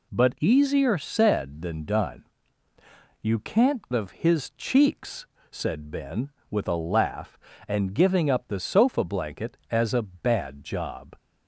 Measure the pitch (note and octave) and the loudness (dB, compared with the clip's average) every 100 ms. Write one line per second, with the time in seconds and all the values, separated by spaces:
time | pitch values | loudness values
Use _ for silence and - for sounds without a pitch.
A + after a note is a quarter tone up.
0 | _ G2 B2 - E3+ C4 C#4 C#4 C4+ F3 | _ 2 2 2 2 4 4 2 2 0
1 | - - A3 F#2 C#2 D2 E2+ D#2 D2+ G#2+ | -4 2 2 2 -4 -6 -6 -4 0 0
2 | D#2 A#1 _ _ _ _ _ _ - - | 0 -6 _ _ _ _ _ _ -20 -20
3 | _ _ A2 A2+ - A3 B3+ C4 _ B2 | _ _ -2 -2 0 2 2 0 _ -4
4 | G2 - E3 E3 - _ - C4 D4 - | -4 -2 2 2 -2 _ 0 4 4 0
5 | - - - _ _ - G2+ D#2 D2+ D#2 | -16 -16 -18 _ _ -6 -4 -4 -6 -8
6 | C#2+ F#2 C#3 _ _ G#2 F#2 E2+ E2 G#2+ | -4 -6 -6 _ _ -4 -2 -2 0 0
7 | E2 C2 E2 _ - - - G#2 F#2+ G#2+ | 0 -4 -14 _ -20 -20 -4 -2 -2 2
8 | F#3 F#3 D3+ B2+ _ G2 - F#3+ B3+ - | 2 2 2 0 _ -6 2 4 4 2
9 | F2+ G2 D2+ D2+ A2 _ _ A2+ A2+ A#2+ | -2 -2 -4 -6 -10 _ _ -2 0 -2
10 | G#2 F2+ B2 A2 C#2 C#2+ C2+ F#2 D2+ B1+ | -4 -6 -2 0 -2 -12 -8 -6 -4 -8
11 | - - _ _ | -16 -20 _ _